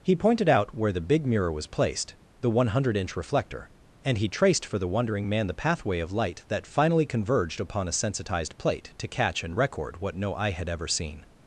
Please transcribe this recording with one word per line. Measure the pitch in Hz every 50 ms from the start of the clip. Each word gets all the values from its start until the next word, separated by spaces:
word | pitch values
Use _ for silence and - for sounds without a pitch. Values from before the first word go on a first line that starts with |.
| _
He | - 185
pointed | 170 - 214 240 220 208 160
out | 139 107 104 - -
where | 113 110 107
the | 92 90
big | 82 85 143 160 147
mirror | 127 117 104 92 85
was | 78 76 76
placed | - - - 131 82 65 - - - - _ - _ _ -
the | - 123
one | 107 120 127 113
hundred | 92 135 139 127 104
inch | 101 92 92 -
reflector | 92 82 - - 135 - - - 60 - - - - - - - - -
and | 135 127
he | 98 110 98
traced | - - 190 196 165 - -
for | - - 98
the | 92
wondering | 90 92 113 123 110 101 101 101
man | 98 104 110 110
the | 90 -
pathway | - - 151 170 - - 107 92 85
of | 82 82 98
light | 110 113 87 - - -
that | _ 107 95 -
finally | - - 139 147 165 170 165 151
converged | - - 117 101 95 139 120 90 82 - -
upon | 101 - - 104 95 85
a | 80
sensitized | - - 107 95 - 92 - 95 87 80 82 -
plate | - - 160 90 - - - -
to | - - -
catch | - - 120 98 - - -
and | 85 85
record | 98 131 139 - - 76 64 - 85
what | 98 98 78
no | 90 101 101 80
eye | 85 104 107
had | 87 82 87 85
ever | 85 80 80
seen. | 78 - - 87 76 73 76 - - - _ -